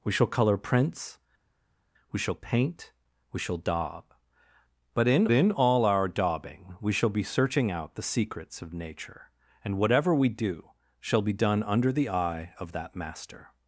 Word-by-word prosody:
We - - -2
shall - - +4
colour 105 -1 +3
prints, 125 - -1 0.9
we - - -2
shall - - -1
paint, 135 +8 -2 0.4
we - - -5
shall 90 - -3
daub; 85 0 -4 0.8
but 115 - +2
in 125 -2 +5
in 140 - +6
all 125 - +4
our 95 -2 +3
daubing 90 +1 -4
we 105 0 0
shall 110 +3 +2
be 105 -1 -2
searching 130 +1 +1
out 80 -3 -8
the - - -8
secrets - - -4
of 85 0 -13
nature, 80 -2 -11 0.3
and 100 -1 -3
whatever 125 - +4
we 135 -3 +4
do 105 -8 -5 0.3
shall 115 - +1
be 105 +1 0
done 105 0 +1
under 120 +5 +2
the 145 0 0
eye 85 -2 -3
of 90 -2 -11
that 85 +2 -8
master. 80 -3 -11
105 Hz, 165 wpm, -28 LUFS, 90-125 Hz, 0.9 s, in